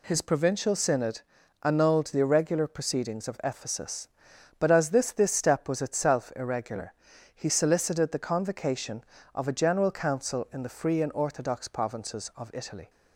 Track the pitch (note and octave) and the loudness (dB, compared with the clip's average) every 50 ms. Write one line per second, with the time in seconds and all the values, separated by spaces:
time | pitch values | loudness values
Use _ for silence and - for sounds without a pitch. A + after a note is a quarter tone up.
0 | _ - F3 D#3 - - E3+ C#3+ D#3+ F3 G3+ G3+ - G#3+ G3+ - - - D3+ B2+ | _ -2 -2 -2 0 -2 0 2 2 2 2 2 0 0 0 0 2 0 2 2
1 | A#2+ A2+ A2 - _ _ _ _ _ _ _ _ - D3 D3+ D3+ D#3+ D#3+ D#3+ D#3 | 0 -2 -4 -6 _ _ _ _ _ _ _ _ 0 0 4 4 4 4 4 2
2 | D3+ - - C#3+ C#3 C3+ D3 D#3 D#3+ - E3+ D#3 D#3 - _ - - - - C3 | 0 0 2 2 4 6 6 4 4 2 0 -2 -2 -2 _ -8 -6 -2 -2 -2
3 | A#2+ A#2 A2 A2 - - A2+ - - C3+ - - - - - - D2 - - - | -2 -2 -6 -6 -8 -8 -8 -4 -6 -6 -6 -6 -8 -8 -8 -6 -6 -8 -10 -10
4 | - _ _ _ _ - - - - _ _ _ D#3 D#3 E3+ E3 D#3+ D3+ F3 A#3+ | -12 _ _ _ _ -20 -20 -20 -20 _ _ _ 4 6 6 6 6 4 2 2
5 | B3+ - - - G#3 F#3+ - - - E3 C#3+ - _ - C3+ - C#3 - - - | 2 2 0 0 2 2 2 2 4 4 2 2 _ -6 -4 -4 -4 -4 -4 0
6 | - D#3 C3+ A#2+ - - - - C3 B2 B2+ B2 A#2+ - A2+ G2 E2+ - _ _ | 4 4 4 2 0 -8 -10 -8 -6 -4 -4 -6 -6 -6 -8 -8 -8 -12 _ _
7 | _ _ - - - _ _ _ - D#3 - - E3+ D3+ E3 F3 - - F3 E3+ | _ _ -20 -20 -20 _ _ _ -4 -2 0 2 4 2 2 2 2 -2 0 0
8 | D#3+ D3+ - D3 - - E3+ F3 G3 G3+ G3 - - D3 C3 - - - G#2+ A2+ | 0 0 0 -6 -4 -2 -2 -2 -2 -4 -6 -4 -2 -2 -2 -2 -4 -8 -10 -10
9 | _ _ - - - _ _ - C3 C#3 C3+ - D#3+ E3 F3+ G3 G3 F#3+ F#3+ - | _ _ -20 -20 -20 _ _ -4 -4 -2 0 2 2 2 4 4 2 0 0 0
10 | - D#3 C#3 C3 - - - B2 - _ - C3+ B2 B2 - - - D#3+ E3 D#3+ | -2 -2 -2 -2 -4 -4 -4 -4 -6 _ -8 -8 -8 -8 -8 -2 0 0 2 2
11 | D#3+ D3 - - D3 D3 - - B2 C3+ B2 - - - - - A2+ G#2+ - A2+ | 0 0 0 -2 -4 -4 -4 -6 -4 -4 -4 -4 -6 -10 -4 -2 -2 -2 -2 -6
12 | G#2+ - - G#2+ - - _ - A#2+ A2+ - B2+ - - - F#2+ E2 _ _ _ | -8 -8 -8 -8 -10 -10 _ -12 -14 -10 -10 -10 -10 -10 -14 -14 -16 _ _ _
13 | _ _ _ | _ _ _